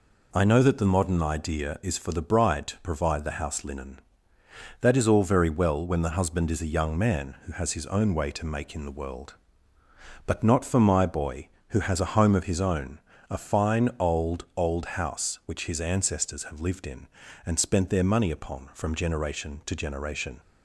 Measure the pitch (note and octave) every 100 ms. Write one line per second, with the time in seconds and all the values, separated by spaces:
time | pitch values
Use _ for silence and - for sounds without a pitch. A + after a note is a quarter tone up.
0 | _ _ _ - G2+ A#2+ C3+ C3 G2 F#2
1 | F#2 F2+ D2+ D#2 D#2+ D#2 C#2+ - F#2+ -
2 | - E2 D2+ A2+ A2+ D2 - - - D2+
3 | E2+ D2+ D2 C#2 D2+ - D2+ C2+ C2+ C2
4 | _ _ _ _ _ - - - A#2+ B2+
5 | A2+ G#2+ F#2 F#2+ E2 D#2 E2+ D2 E2+ E2+
6 | E2 E2+ E2+ E2+ E2 D#2+ D#2+ D#2+ D#2 D#2+
7 | A#2 D#2 C2+ C2 - - E2+ E2+ D2+ G2
8 | G#2+ D#2+ D2 - E2 D2 D2 D#2+ C#2+ C#2+
9 | C2+ B1+ C#2 - _ _ _ _ _ _
10 | - - - G2 A2 C3 - C3 G#2 F#2+
11 | F2+ D#2 C#2 C2 - _ _ A2+ - F#2
12 | F2+ A2 G#2 G2 E2+ E2 F#2+ D#2+ C2 C2+
13 | _ - _ G2 - G#2 G#2 A2+ A#2+ -
14 | F2 E2 E2 E2+ - - E2+ E2+ E2 -
15 | D#2+ - - - - D#2+ - D#2+ E2 F#2+
16 | - D#2+ - D2 - D2+ E2+ F#2 D2 B1+
17 | - _ - - - E2 - G2+ F2+ G2
18 | F#2 A2 G2 D2 - C2+ C2+ - D#2+ D#2+
19 | E2+ D#2 D2+ D2 D#2 D2 - E2+ D#2 C#2
20 | D2 D#2 - B1 _ _